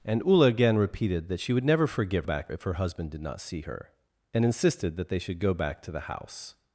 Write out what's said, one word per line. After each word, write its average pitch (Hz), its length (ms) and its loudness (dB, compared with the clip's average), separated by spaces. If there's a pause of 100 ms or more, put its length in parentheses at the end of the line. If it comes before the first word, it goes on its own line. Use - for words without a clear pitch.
And 110 200 -2
Ulla 170 240 6
again 117 300 4
repeated 95 520 0
that 90 100 -4
she - 140 -2
would 123 100 2
never 156 240 4
forgive 95 380 -2
back 76 280 -4
if - 140 -8
her 92 120 -2
husband 85 360 -4
did 78 100 -10
not 76 200 -8
see 82 200 -8
her, 50 320 -12 (400)
and 117 120 4
insisted 117 520 2
that 90 120 -6
they 92 100 -2
should 87 200 -6
go 95 140 2
back 80 300 -4
to - 80 -12
the 78 100 -6
house. - 540 -12 (200)